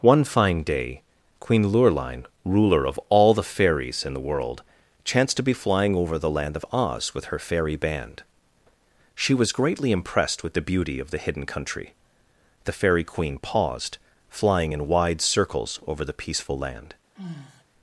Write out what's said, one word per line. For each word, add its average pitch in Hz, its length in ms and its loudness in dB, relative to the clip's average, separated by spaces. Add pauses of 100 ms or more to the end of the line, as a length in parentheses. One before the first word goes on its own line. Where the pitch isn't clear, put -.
One 139 220 8
fine 95 400 2
day 65 380 -4 (400)
Queen 107 260 2
Lurline, 73 560 2 (220)
Ruler 92 420 4
of 69 100 -4 (120)
all 104 240 8
the 101 100 2
fairies 73 600 0
in 67 80 -6
the 65 80 -6
world, 67 420 -4 (400)
chanced 127 320 0
to 135 80 -2
be 127 100 2
flying 101 440 2
over 82 200 0
the 78 140 0
Land 76 240 -4
of 78 160 -6
Oz 92 420 -4
with - 120 -8
her - 140 -6
fairy 80 360 -2
band. 76 480 -6 (920)
She - 220 0
was 120 160 0
greatly 139 400 -2
impressed - 500 0
with 85 120 -8
the 85 80 0
beauty 80 400 -2
of - 100 -10
the 78 60 -4
hidden 71 280 -6
country. - 500 -10 (680)
The - 80 -4
Fairy 87 360 2
Queen 73 340 -6
paused, 73 580 -4 (320)
flying 87 460 2
in 73 160 -4
wide 87 320 2
circles - 680 -2
over 76 180 -6
the 71 80 -8
peaceful - 460 -6
land. 64 380 -10 (880)